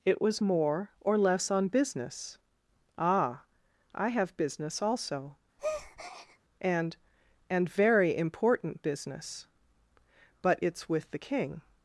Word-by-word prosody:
"It 190 - +3
was 215 +1 +1
more 180 -2 +1
or 205 +2 +3
less 190 -1 +3
on 195 0 +3
business." 270 +6 -2 0.6
"Ah, - - +2 0.5
I - - -1
have 195 -6 -1
business 155 +2 -3
also, 205 - -2 1.3
and 170 -3 0 0.5
and 180 0 +2
very 200 -1 +5
important 165 +1 +1
business. 145 -3 -6 1.0
But 180 -2 +3
it's 170 -1 -3
with 160 -1 -1
the - - -5
king." 235 - -4
185 Hz, 110 wpm, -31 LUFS, 165-210 Hz, 1.3 s, very